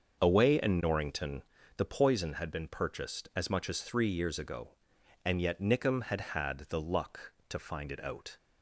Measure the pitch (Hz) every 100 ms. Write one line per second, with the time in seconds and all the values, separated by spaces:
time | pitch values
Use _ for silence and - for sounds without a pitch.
0 | _ _ 90 95 127 151 107 90 82 80
1 | 73 - 71 71 - _ - - 98 -
2 | 139 117 82 73 82 82 80 - 80 -
3 | 65 - - - 87 95 - 87 - 120
4 | 110 87 85 78 73 62 60 _ _ _
5 | _ _ 90 90 87 85 98 123 135 131
6 | 110 95 - 80 71 69 73 82 78 90
7 | - - - _ _ - - 76 71 69
8 | - - - - _ _